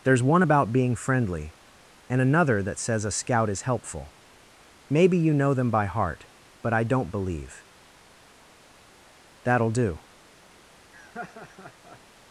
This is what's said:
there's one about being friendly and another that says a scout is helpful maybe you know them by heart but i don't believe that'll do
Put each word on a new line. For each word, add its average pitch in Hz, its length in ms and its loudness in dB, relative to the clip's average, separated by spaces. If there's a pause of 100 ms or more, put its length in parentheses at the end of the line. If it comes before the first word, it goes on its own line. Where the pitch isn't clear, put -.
there's 131 200 4
one 156 180 4
about 147 320 4
being 123 240 0
friendly 90 640 -4 (500)
and 127 140 0
another 135 420 2
that 95 160 -6
says 113 240 -4
a 104 80 -4
scout 113 380 0
is 98 140 -6
helpful 85 520 -6 (760)
maybe 175 280 4
you 160 160 2
know 139 200 2
them 127 160 0
by 107 180 0
heart 90 400 -6 (340)
but 117 100 -2
i 113 120 0
don't 117 260 -2
believe 87 560 -8 (1800)
that'll 120 280 2
do 107 260 -2 (2250)